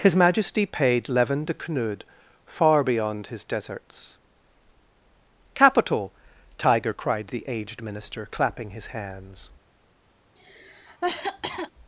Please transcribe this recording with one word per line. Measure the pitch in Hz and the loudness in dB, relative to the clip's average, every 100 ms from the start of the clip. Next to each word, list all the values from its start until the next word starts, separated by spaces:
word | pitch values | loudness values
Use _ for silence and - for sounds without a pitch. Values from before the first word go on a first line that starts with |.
His | 196 | 6
Majesty | 175 180 196 - - | 6 6 4 -2 -2
paid | 208 - 135 123 - | -2 2 2 2 2
Levin | 120 120 139 | 0 2 0
de | 151 | -4
Knud | - - 147 113 101 - _ _ _ | -6 -4 -4 -2 -6 -12 _ _ _
far | - - 160 151 | -20 2 6 6
beyond | 139 113 107 104 104 | 4 2 0 -4 -8
his | 117 | -10
deserts."" | - 110 - 98 _ - - - _ _ _ _ _ _ _ _ _ _ _ _ _ | -4 -6 -4 -12 _ -20 -18 -20 _ _ _ _ _ _ _ _ _ _ _ _ _
Capital!" | - 277 254 - 127 95 _ - - - - | 4 6 6 0 -4 -4 _ -20 -20 -20 0
tiger | 139 117 113 | 2 4 2
cried | 104 147 110 101 | -2 -2 -2 -4
the | 117 - | -8 -4
aged | 117 104 - | -6 -6 -10
minister, | 110 104 - - 107 | -10 -10 -10 -10 -10
clapping | - 131 - 107 | 0 0 0 -10
his | 104 - | -12 -10
hands. | 113 98 95 95 95 - - _ _ _ _ _ _ _ _ - - - - - - 359 - 392 - - - 339 - | -10 -8 -12 -14 -18 -20 -20 _ _ _ _ _ _ _ _ -20 -20 -20 -20 -20 -4 -2 0 -4 -4 -8 -6 -10 -12